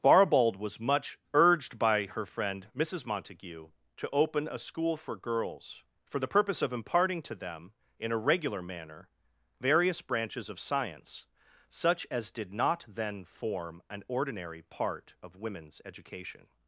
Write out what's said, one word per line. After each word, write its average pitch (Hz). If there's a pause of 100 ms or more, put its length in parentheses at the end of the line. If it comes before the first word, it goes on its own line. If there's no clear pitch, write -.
Barbauld 139
was 101
much 135 (120)
urged 160
by 107
her 107
friend 98
Missus 160
Montague 87 (280)
to -
open 151
a 131
school 165
for 127
girls, 101 (220)
for -
the 131
purpose 196
of 127
imparting 175
to -
them, 87 (260)
in 113
a 113
regular 120
manner, 82 (500)
various 170
branches 113
of 95
science, 110 (440)
such -
as 117
did 98
not 139
then 101
form 85
an 101
ordinary 104
part -
of 87
women's 92
education. 92 (180)